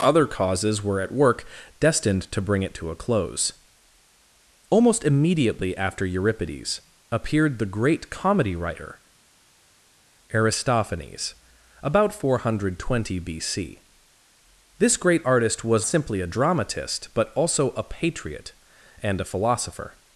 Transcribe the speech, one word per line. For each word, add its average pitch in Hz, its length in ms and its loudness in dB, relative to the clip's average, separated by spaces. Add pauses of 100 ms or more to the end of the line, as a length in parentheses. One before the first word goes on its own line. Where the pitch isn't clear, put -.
Other 147 240 6
causes 104 580 0
were 101 160 -2
at 95 120 -6
work 123 340 2 (340)
destined 101 520 2
to - 100 -4
bring 98 220 0
it 92 120 -6
to 82 140 -8
a 82 60 -8
close. 92 580 -2 (1160)
Almost 226 320 4
immediately 143 720 2
after 95 280 -2
Euripides, 90 760 -2 (320)
appeared 147 460 0
the 113 60 0
great 110 440 -2
comedy 170 460 0
writer, 80 460 -8 (1300)
Aristophanes, 110 1040 0 (480)
about 202 320 2
four 127 240 0
hundred 101 400 -2
twenty 110 420 -2
B 82 200 -8
C 76 400 -6 (1000)
This 233 180 4
great 175 280 2
artist 123 400 2
was 113 220 2
simply 117 360 0
a 90 40 -2
dramatist, 107 880 -2
but 113 200 0
also 147 380 0
a 110 120 -8
patriot - 680 -6 (480)
and 98 180 -2
a 92 60 -2
philosopher. - 760 -4 (140)